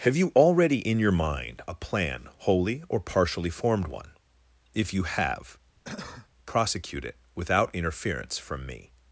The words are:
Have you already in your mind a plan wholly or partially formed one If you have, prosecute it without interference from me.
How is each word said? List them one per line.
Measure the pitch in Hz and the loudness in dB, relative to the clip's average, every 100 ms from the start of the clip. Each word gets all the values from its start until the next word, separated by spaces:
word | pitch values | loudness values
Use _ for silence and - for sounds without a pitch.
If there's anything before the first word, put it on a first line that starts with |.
Have | 123 143 | 2 2
you | 185 | 4
already | 127 160 175 170 135 | 8 8 6 4 2
in | 110 113 | 2 2
your | 107 | 4
mind | 87 78 67 58 - - | 4 2 -2 -6 -12 -12
a | |
plan | - - 107 80 62 64 - - | -12 -4 -2 -2 -6 -14 -4 2
wholly | 92 92 131 165 | 2 2 -4 -4
or | 113 | -6
partially | - 95 90 - 87 | 0 2 2 0 -6
formed | - 120 110 82 | -2 0 0 -2
one | 57 - _ _ _ _ _ _ | -8 -14 _ _ _ _ _ _
If | 110 101 | -4 -2
you | 95 | -2
have, | 85 - 76 50 - - _ _ - - - - - _ - | -2 -2 -2 -4 -10 -20 _ _ -16 -14 -14 -16 -20 _ -4
prosecute | 117 110 92 - 69 | -2 0 -4 -8 -10
it | 62 - _ | -10 -14 _
without | - 87 95 - | -10 0 2 2
interference | 92 82 76 110 69 - - | -2 -4 -4 -6 -6 -8 -12
from | - 67 | -8 -10
me. | 65 58 50 _ _ | -10 -14 -18 _ _